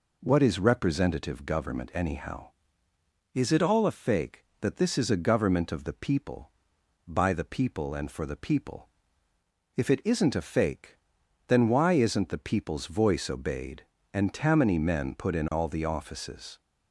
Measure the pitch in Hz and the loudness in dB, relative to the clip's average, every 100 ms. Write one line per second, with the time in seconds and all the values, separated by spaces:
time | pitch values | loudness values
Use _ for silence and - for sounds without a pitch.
0 | _ _ - 143 135 92 101 120 92 76 | _ _ 2 4 6 4 2 4 0 2
1 | 90 80 - 64 71 80 69 64 64 87 | 0 0 -6 -10 -4 -4 -2 -8 -6 -4
2 | 87 71 - - - _ _ _ _ _ | -4 -6 -10 -12 -16 _ _ _ _ _
3 | _ _ _ 127 123 156 170 220 202 - | _ _ _ -4 0 2 2 2 0 -2
4 | - 98 64 - _ _ 104 - 175 - | -2 0 -2 -12 _ _ -4 0 0 0
5 | 110 95 82 110 104 87 85 78 71 - | 0 0 2 2 4 2 0 -6 -8 -8
6 | - 71 - 62 - _ _ _ _ _ | -2 -2 -4 -14 -16 _ _ _ _ _
7 | - 85 95 82 80 - 127 - 71 73 | -4 0 2 0 -4 -4 -4 -2 -6 -6
8 | 73 - 73 73 - 147 - - - _ | -8 -6 -8 -8 -2 -2 -2 -16 -20 _
9 | _ _ _ _ _ _ _ - 123 135 | _ _ _ _ _ _ _ -4 0 2
10 | 208 240 160 98 - 135 87 65 - _ | 2 2 2 0 -2 0 0 -2 -18 _
11 | _ _ _ _ _ 123 113 123 170 175 | _ _ _ _ _ 4 6 4 4 4
12 | 113 - 90 76 - 107 - 73 - 82 | 2 0 -2 -6 -2 -2 -2 -8 -6 0
13 | 110 78 - 65 73 65 65 - _ _ | 2 2 -2 -6 -6 -6 -8 -14 _ _
14 | _ 98 98 - 156 160 117 85 82 80 | _ -2 -2 0 2 4 4 2 2 0
15 | 67 65 95 82 78 78 82 80 80 78 | -4 -4 -2 -2 -2 -2 -2 -2 -2 -4
16 | - 78 - - - - _ _ _ | -8 -12 -12 -14 -18 -20 _ _ _